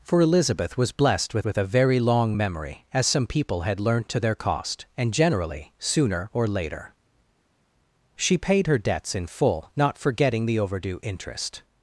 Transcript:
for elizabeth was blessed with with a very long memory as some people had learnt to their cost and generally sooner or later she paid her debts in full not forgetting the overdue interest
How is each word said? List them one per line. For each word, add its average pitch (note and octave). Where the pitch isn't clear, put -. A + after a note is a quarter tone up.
for F3
elizabeth D#3+
was B2+
blessed B2+
with A2
with G#2+
a G#2
very B2+
long A#2
memory E2+
as C3
some C3
people G#2+
had F#2+
learnt A2+
to C3
their A2
cost -
and A#2
generally F2+
sooner G2
or A#2
later F2+
she -
paid F#3+
her D3+
debts F#2+
in F2
full F2+
not C#3+
forgetting A#2
the A2+
overdue F#2+
interest -